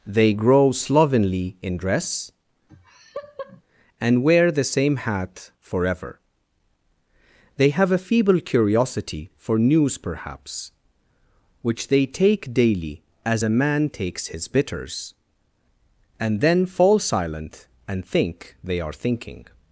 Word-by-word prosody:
They 110 +1 +3
grow 130 +6 +5
slovenly 125 -9 +1
in 90 -3 -5
dress, 100 - -3 1.7
and 120 +1 +2
wear 170 +3 +5
the 145 -5 -1
same 135 +2 +1
hat 95 -7 -6
forever. 90 +4 -5 1.4
They 140 +1 +5
have 190 +4 +1
a 185 - +4
feeble 195 -1 +2
curiosity 110 - -1
for 110 -1 -2
news 135 +4 +3
perhaps, - - -10 0.9
which 115 0 -4
they 135 0 +3
take 190 - 0
daily 95 - 0 0.2
as 115 -1 0
a 110 - 0
man 145 +6 +1
takes 95 - -7
his 80 +1 -8
bitters, - - -4 1.1
and 110 -2 -2
then 175 +4 +4
fall 190 +3 +4
silent 80 - -4 0.2
and 95 -2 -6
think 85 -1 -3
they 90 -1 -4
are 75 -3 -6
thinking. 115 - -6
120 Hz, 115 wpm, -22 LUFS, 95-145 Hz, 1.7 s, grow